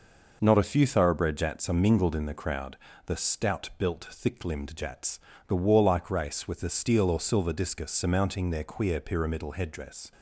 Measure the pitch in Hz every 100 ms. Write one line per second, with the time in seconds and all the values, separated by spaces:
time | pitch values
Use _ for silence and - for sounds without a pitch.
0 | _ _ _ _ 107 104 98 147 135 107
1 | 90 80 80 73 80 - - 87 101 110
2 | 90 78 76 73 82 69 67 - - -
3 | - 85 - - 107 85 - - 92 80
4 | - - - - 87 76 71 78 76 -
5 | - - - - _ 92 95 107 101 85
6 | - 92 73 - - 85 87 - - 113
7 | 92 82 - 110 85 78 90 - 78 -
8 | 90 90 98 101 90 80 76 - 101 78
9 | - 87 80 80 76 82 85 76 67 -
10 | - _